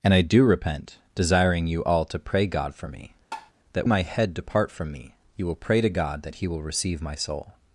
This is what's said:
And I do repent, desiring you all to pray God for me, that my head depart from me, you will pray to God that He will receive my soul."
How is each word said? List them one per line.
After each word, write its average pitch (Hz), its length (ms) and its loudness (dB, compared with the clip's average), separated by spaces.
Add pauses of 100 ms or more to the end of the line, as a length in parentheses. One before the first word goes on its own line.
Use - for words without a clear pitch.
And 98 120 6
I 92 60 6
do 101 220 6
repent, 82 540 0 (160)
desiring 90 540 2
you 82 160 -2
all 82 220 2
to - 120 -10
pray 98 300 0
God 73 280 -4
for - 120 -12
me, - 280 -16 (580)
that - 160 0
my 104 160 4
head 98 320 -2
depart - 380 -2
from 80 180 -8
me, 64 260 -14 (200)
you 92 100 -4
will 82 100 -2
pray 113 240 0
to 113 100 2
God 76 340 -4
that 71 120 -12
He 95 120 -6
will 82 140 -6
receive 78 400 -4
my 76 120 -6
soul." - 420 -8 (200)